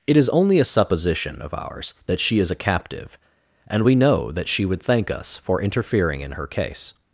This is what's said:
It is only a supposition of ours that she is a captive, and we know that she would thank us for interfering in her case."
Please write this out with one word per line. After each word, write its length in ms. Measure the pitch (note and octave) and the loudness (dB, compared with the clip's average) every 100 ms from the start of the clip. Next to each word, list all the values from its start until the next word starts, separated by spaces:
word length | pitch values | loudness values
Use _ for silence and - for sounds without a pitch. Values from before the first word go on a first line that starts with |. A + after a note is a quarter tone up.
| - | 4
It 100 | D3 | 4
is 120 | B2 | 4
only 300 | D#3+ G3 F#3 | 4 4 4
a 60 | |
supposition 760 | B2+ - G2+ F2 E2+ D#2+ - C#2+ | 4 2 2 0 0 -2 -6 -10
of 120 | - | -12
ours 400 | E2 - - - - | -12 -12 -12 -12 -12
that 140 | - F#2 | -6 -4
she 200 | - A2 | 0 0
is 120 | F2 | 0
a 40 | |
captive, 640 | F2+ - F2 - - - - _ _ _ _ _ | 0 0 -2 -4 -14 -14 -20 _ _ _ _ _
and 180 | G#2 | 2
we 120 | A2+ C3 | 4 6
know 360 | C3+ F#2+ A1+ | 4 2 0
that 160 | E2 F2 | -6 -4
she 180 | - F#2+ | -2 -2
would 160 | F#2 | -2
thank 280 | - A#2+ G2+ | 0 0 0
us 280 | - - - | -6 -8 -10
for 240 | - F#2 | -2 -2
interfering 600 | G2+ B2 - A2 E2+ C#2 | 0 -2 0 0 0 -2
in 100 | C#2 | -8
her 160 | C#2 D2 | -10 -8
case." 460 | - D#2 - - _ _ | -6 -6 -8 -12 _ _